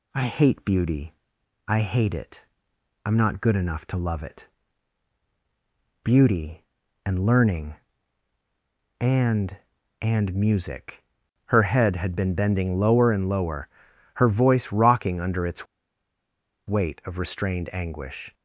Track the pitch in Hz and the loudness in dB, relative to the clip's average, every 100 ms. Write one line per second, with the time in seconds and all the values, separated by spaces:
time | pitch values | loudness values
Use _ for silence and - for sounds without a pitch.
0 | _ 135 127 - 143 - - 95 82 76 | _ -6 -6 2 2 2 0 0 0 -4
1 | 76 _ _ _ _ _ - 110 104 120 | -8 _ _ _ _ _ -2 -2 0 0
2 | 107 85 - - _ _ _ _ _ _ | -2 -4 -10 -20 _ _ _ _ _ _
3 | 101 113 107 - 120 101 87 76 - 92 | -2 0 0 0 0 0 -2 -4 -6 -4
4 | 85 82 71 - - _ _ _ _ _ | -4 -4 -8 -14 -20 _ _ _ _ _
5 | _ _ _ _ _ _ _ _ _ _ | _ _ _ _ _ _ _ _ _ _
6 | - 127 131 90 78 80 _ _ _ _ | 2 6 6 2 -4 -14 _ _ _ _
7 | 101 92 101 123 113 82 76 76 _ _ | -4 0 2 4 4 0 -8 -14 _ _
8 | _ _ _ _ _ _ _ _ _ _ | _ _ _ _ _ _ _ _ _ _
9 | 120 131 123 107 95 - _ _ _ _ | 0 2 2 0 -2 -6 _ _ _ _
10 | 113 110 101 95 107 104 85 65 - - | -2 0 0 0 2 0 -2 -10 -14 -20
11 | _ _ _ _ _ 117 98 127 110 87 | _ _ _ _ _ 2 4 2 2 0
12 | 95 87 95 90 104 95 92 92 107 120 | -4 -2 -2 0 0 0 0 0 2 4
13 | 120 104 95 98 85 73 - _ _ _ | 2 2 -2 -2 -2 -6 -10 _ _ _
14 | _ - 123 104 127 127 - 101 117 120 | _ 0 2 4 2 2 0 2 4 2
15 | 95 90 92 90 87 - - _ _ _ | -2 -4 -4 -2 -4 -6 -16 _ _ _
16 | _ _ _ _ _ _ - 104 85 71 | _ _ _ _ _ _ -4 -2 -2 -6
17 | - 90 90 - 98 90 85 92 85 76 | -12 -8 -6 -4 -4 -4 -6 -8 -8 -8
18 | 67 - - _ | -12 -14 -18 _